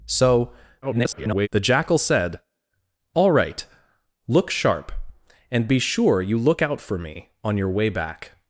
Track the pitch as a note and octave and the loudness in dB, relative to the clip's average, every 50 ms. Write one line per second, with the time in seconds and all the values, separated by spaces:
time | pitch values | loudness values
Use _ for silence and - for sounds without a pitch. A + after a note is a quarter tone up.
0 | - - - - C3 B2+ B2 A#2+ A#2+ - - - - _ _ _ - C3+ B2 A#2 | -8 -6 0 2 4 4 4 2 0 -2 -8 -20 -20 _ _ _ -10 -4 -2 -2
1 | B2 - - - - A2 G#2 G2 G#2 G#2 - G#2 G2 - B2 C#3 D#3 - E3+ D3+ | -2 -2 -4 -6 -4 -2 0 0 0 0 0 0 2 2 2 2 2 2 0 0
2 | - - D#3 A2+ F2 F2 E2+ - _ _ _ _ _ _ _ _ _ _ _ _ | 2 2 0 0 0 -2 -6 -10 _ _ _ _ _ _ _ _ _ _ _ _
3 | _ _ _ - F#3 G3 D#3+ B2 F2 D2+ - - - _ _ _ _ _ _ _ | _ _ _ 2 4 4 4 4 2 0 -6 -12 -14 _ _ _ _ _ _ _
4 | _ _ _ _ _ - A#2 E3+ F3+ - - - - B2 F2+ D2+ - - - - | _ _ _ _ _ 2 2 2 2 2 -6 0 0 0 0 0 -4 -8 -8 -8
5 | - - - _ _ _ _ _ _ _ B2+ A#2 A2+ A2 C3 B2+ - - - - | -8 -10 -14 _ _ _ _ _ _ _ -2 -2 0 2 0 0 0 -2 -2 2
6 | A#3+ F#3+ A2+ F#2 F#2 G2 A2 A#2 A#2 D3 E3 - E3 D3 D3 A#2+ - - G#2 F2 | 2 2 2 2 0 0 -2 2 2 2 2 2 0 -2 -2 -8 -6 -8 -6 -6
7 | E2+ D#2 D#2 E2+ - _ _ _ - G#2+ G#2 G2+ G2 F#2+ F#2 G#2 A2 A2 F#2 F#2 | -6 -10 -12 -16 -18 _ _ _ -4 -2 0 0 0 0 0 0 0 0 -2 -4
8 | D#2+ D#2+ D#2+ - - - _ _ _ | -6 -6 -10 -14 -18 -20 _ _ _